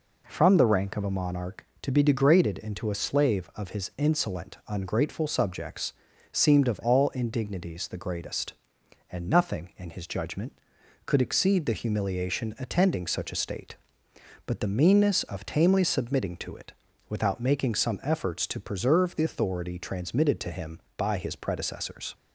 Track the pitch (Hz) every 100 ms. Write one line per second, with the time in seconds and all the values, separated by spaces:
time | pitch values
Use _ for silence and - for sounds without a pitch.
0 | _ _ - - 170 190 117 98 98 -
1 | 98 95 90 90 90 - _ _ - 135
2 | 143 131 139 185 127 87 110 101 107 101
3 | - 139 143 101 - - 98 101 - -
4 | 147 156 - 90 - - - 104 92 110
5 | 143 - 151 - 101 87 80 - - _
6 | _ _ _ - - 147 127 104 117 127
7 | 143 127 120 117 101 95 87 82 - 90
8 | 92 87 82 - - - _ _ _ _
9 | _ 90 87 165 - 82 82 - 90 90
10 | 85 95 82 - 120 _ _ _ _ _
11 | - 139 123 - 190 190 139 107 117 104
12 | 98 92 90 - 113 107 - - 190 123
13 | - - - 92 - - - - _ _
14 | _ - - - - 110 101 104 165 202
15 | 202 190 - 98 - 147 175 190 180 -
16 | 120 135 95 85 - - - _ _ _
17 | _ 107 101 - 120 143 127 107 120 104
18 | 131 160 92 82 - 107 - 95 117 170
19 | 180 - 156 - 101 90 87 90 - 92
20 | 87 123 156 110 87 82 78 80 _ -
21 | 101 98 80 - - 90 - - - -
22 | - - _